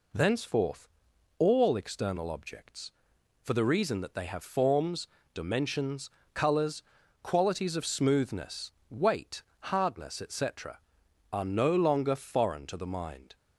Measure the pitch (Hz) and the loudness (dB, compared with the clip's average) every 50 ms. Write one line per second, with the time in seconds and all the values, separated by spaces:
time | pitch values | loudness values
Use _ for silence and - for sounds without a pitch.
0 | _ _ - 104 147 196 233 226 - - - 117 92 76 - - - _ _ _ | _ _ 0 2 4 4 4 0 -2 0 2 2 2 2 -2 -8 -18 _ _ _
1 | _ _ _ _ _ _ _ _ 160 185 240 262 247 202 127 101 - - - - | _ _ _ _ _ _ _ _ 4 4 6 6 4 4 2 0 -2 -6 -6 -2
2 | 113 98 95 87 82 85 80 73 - - - - _ - _ - - - _ _ | -2 -2 -2 -2 -4 -6 -6 -8 -10 -14 -16 -16 _ -18 _ -16 -16 -16 _ _
3 | _ _ _ _ _ _ _ _ _ - 120 117 113 117 156 208 214 147 117 95 | _ _ _ _ _ _ _ _ _ 0 2 2 4 4 4 2 2 0 -2 -2
4 | 90 - _ 95 90 90 85 87 - - - 135 127 135 139 147 156 170 175 156 | -4 -4 _ -6 -6 -6 -8 -8 -10 -4 0 2 4 4 4 4 2 0 -4 -6
5 | - _ _ _ _ _ _ - 82 87 110 127 143 139 - 151 139 135 139 135 | -8 _ _ _ _ _ _ -8 -4 -2 0 0 0 -2 -2 -4 -4 -4 -4 -8
6 | - - _ _ _ _ _ - 151 151 151 151 151 151 156 - _ _ _ _ | -10 -14 _ _ _ _ _ 0 2 2 2 2 0 -2 -4 -10 _ _ _ _
7 | _ _ _ _ - - - 175 185 202 185 - 190 180 160 165 - - - - | _ _ _ _ -4 0 2 4 4 4 2 0 -2 -2 -2 -4 -4 -4 -2 2
8 | 139 135 139 143 131 - 110 92 67 - - - - - _ _ _ _ - 113 | 4 4 4 4 2 0 -4 -8 -8 -10 -10 -12 -12 -14 _ _ _ _ -4 0
9 | 165 220 185 92 - _ - - _ _ _ _ - - 190 190 190 175 113 82 | 2 2 2 0 -6 _ -14 -14 _ _ _ _ -8 -2 -2 0 0 0 -2 -6
10 | 78 67 - - 95 - - - 139 123 - - - 67 60 - _ _ _ _ | -12 -12 -10 -10 -10 -10 -4 -4 -4 -4 -4 -8 -14 -14 -14 -14 _ _ _ _
11 | _ _ _ _ _ _ - 101 95 95 98 107 123 151 175 180 175 156 143 139 | _ _ _ _ _ _ -4 -4 -2 0 0 2 2 4 4 4 4 4 4 4
12 | 139 139 135 135 - - - 131 117 98 78 73 69 69 - 85 92 90 92 90 | 2 0 -2 -2 -4 -2 2 2 2 2 0 -6 -10 -10 -8 -8 -6 -6 -4 -6
13 | 85 80 69 65 65 _ - _ _ _ _ | -6 -8 -10 -14 -18 _ -20 _ _ _ _